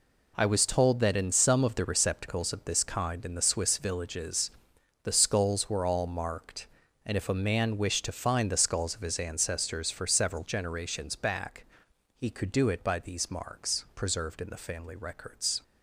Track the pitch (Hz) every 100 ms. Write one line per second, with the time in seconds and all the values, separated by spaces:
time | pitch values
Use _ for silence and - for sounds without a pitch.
0 | _ _ _ - 107 104 - - 127 120
1 | 107 98 92 - - 127 127 113 87 90
2 | - - - 90 85 - - 87 - -
3 | 85 87 90 85 - - 92 - 101 90
4 | 87 90 80 90 - - _ _ _ _
5 | - - - 107 101 101 - 101 90 90
6 | 87 85 82 82 - - - - _ _
7 | - 101 - 95 101 110 113 104 101 -
8 | - - 123 123 107 - - 85 85 -
9 | 85 82 87 82 - 87 - 82 80 -
10 | 90 - 95 82 - 107 87 82 87 -
11 | 73 - 113 95 - - - - _ _
12 | _ _ 123 - 98 135 127 85 95 87
13 | - 90 - 87 - - - - - -
14 | 98 - 80 - - - - 82 82 87
15 | 82 - - - - - _ _